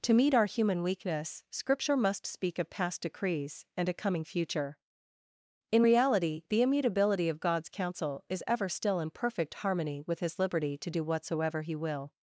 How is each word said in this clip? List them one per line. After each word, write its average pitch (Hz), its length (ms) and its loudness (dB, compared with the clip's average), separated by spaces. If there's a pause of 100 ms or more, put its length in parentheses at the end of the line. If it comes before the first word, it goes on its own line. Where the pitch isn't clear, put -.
To 226 120 4
meet 277 180 6
our 220 140 6
human 196 340 0
weakness, 170 680 -4
Scripture - 440 0
must 202 300 0
speak - 320 -4
of 165 140 -4
past 175 320 -4
decrees, 156 640 -4 (100)
and 175 100 0
a 180 60 -2
coming 180 300 -2
future. 156 560 -4 (920)
In 226 120 6
reality, 233 680 4
the 214 100 4
immutability 208 720 2
of 156 100 -4
God's 170 300 -2
counsel 175 580 -4
is 185 180 -6
ever 226 220 0
still 190 320 -2
in 160 100 -2
perfect 202 440 -4
harmony 156 520 -2
with 170 140 -2
His 170 180 -4
liberty 165 380 0
to - 140 -8
do 160 120 0
whatsoever 160 600 -2
He 156 120 -4
will. 151 380 -4 (180)